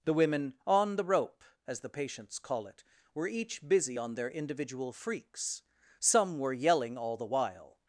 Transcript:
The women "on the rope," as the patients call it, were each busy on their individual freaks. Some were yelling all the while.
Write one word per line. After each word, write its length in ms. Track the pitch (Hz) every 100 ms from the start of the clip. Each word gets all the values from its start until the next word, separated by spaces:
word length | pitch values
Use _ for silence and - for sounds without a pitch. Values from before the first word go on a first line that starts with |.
The 80 | -
women 420 | 156 156 147 139 -
"on 300 | - 196 208
the 80 | 202
rope," 400 | 185 185 120 _ - _ -
as 120 | 123
the 100 | 123
patients 500 | 143 139 - 104 -
call 280 | - 123 101
it, 160 | - _ _ _
were 140 | 151 160
each 400 | 226 226 - 147
busy 320 | 190 139 120
on 180 | 117 117
their 140 | 120
individual 640 | 160 147 139 135 131 131
freaks. 720 | - - 202 _ - - - _ _ _ _
Some 400 | - 233 190 156
were 140 | 135
yelling 440 | 131 151 165 117 123
all 200 | 117 113
the 80 | 110
while. 520 | 131 113 90 71 _